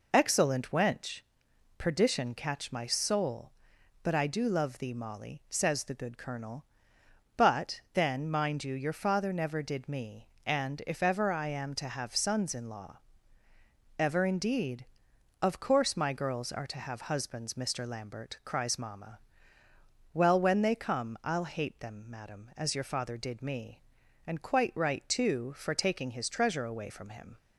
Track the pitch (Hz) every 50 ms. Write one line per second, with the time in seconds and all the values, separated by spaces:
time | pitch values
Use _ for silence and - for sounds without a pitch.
0 | _ _ - 254 294 - - - 170 139 131 127 127 - - 156 202 196 - -
1 | - - - - _ _ _ _ _ _ _ _ _ _ _ _ - 170 151 156
2 | 214 254 - - 127 120 120 - - 151 143 - - - 131 120 120 - - -
3 | - - 208 208 190 139 117 117 - - - _ - - _ _ - _ _ _
4 | - 175 160 151 147 147 143 208 240 240 185 165 151 135 123 - 139 127 120 120
5 | 113 110 104 104 110 117 139 151 _ _ - - - 165 147 135 - - 131 -
6 | 131 120 120 - - - 123 117 113 110 117 147 - _ _ _ _ _ _ _
7 | _ - - - _ _ _ - 247 170 123 135 180 - - - _ _ _ 185
8 | 170 143 131 131 147 160 156 151 151 147 147 143 - 135 131 135 131 151 156 -
9 | - 202 196 202 196 196 185 175 160 151 151 156 147 - 147 135 131 - 143 135
10 | 117 107 107 110 - - _ - _ - 151 143 135 135 139 143 - - 160 -
11 | 180 180 185 202 214 202 180 156 151 151 147 139 139 143 143 - 147 131 120 135
12 | 123 117 - - - 202 214 214 196 156 - 123 117 113 107 101 95 - - -
13 | _ - - - _ _ - _ _ - - - - _ _ _ _ - - -
14 | 156 147 147 180 185 190 190 180 185 220 269 262 175 131 123 120 131 - - _
15 | _ _ - _ _ _ _ _ - 190 180 - - - 262 277 269 - - 175
16 | 156 139 135 - 139 135 127 120 123 - - - 143 - - 139 - 135 123 113
17 | - - 156 139 123 - - 117 117 113 - 131 127 - - - 123 120 120 113
18 | 107 104 98 110 113 - - - _ - - 139 120 120 - - 117 110 101 101
19 | 101 107 110 - - _ _ - - - _ - - - - - - _ _ _
20 | - - - 156 175 175 180 185 180 185 190 208 214 220 226 - - - 175 131
21 | 117 113 113 - - - 165 175 175 151 - 160 151 - - _ - 113 107 104
22 | 107 113 117 110 107 107 107 101 104 120 - - 156 147 - 139 135 - - 135
23 | 123 120 120 117 - 131 120 110 131 139 139 120 110 107 110 _ _ - _ _
24 | _ - _ _ _ - 165 156 - - - 262 247 - - 165 165 147 139 -
25 | - _ - - 247 226 147 120 117 131 143 - - - 156 - - 190 180 -
26 | 131 127 117 127 113 - - - 233 233 175 147 120 117 113 113 104 101 - -
27 | - 104 110 - - - 110 - _ _ _